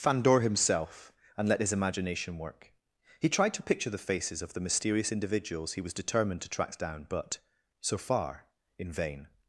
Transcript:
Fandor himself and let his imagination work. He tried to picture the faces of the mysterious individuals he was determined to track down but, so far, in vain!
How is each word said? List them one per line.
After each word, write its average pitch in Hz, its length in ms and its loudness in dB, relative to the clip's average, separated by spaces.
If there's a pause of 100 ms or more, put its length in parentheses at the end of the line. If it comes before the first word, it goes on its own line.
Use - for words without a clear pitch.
Fandor 131 400 6
himself 101 720 0 (220)
and 104 140 2
let 107 100 6
his 107 140 2
imagination 92 640 -2
work. - 340 -12 (480)
He 160 80 2
tried 208 280 4
to - 60 -8
picture - 280 0
the 101 180 -6
faces 85 340 -2
of 82 120 -8
the 90 80 -4
mysterious 107 500 0
individuals 98 640 -2
he 95 80 -6
was 87 180 -6
determined 98 400 0
to - 100 -12
track - 280 -4
down 78 320 -6
but, - 300 -4 (420)
so - 160 -2
far, 95 480 -4 (320)
in 87 160 -8
vain! 73 340 -4 (200)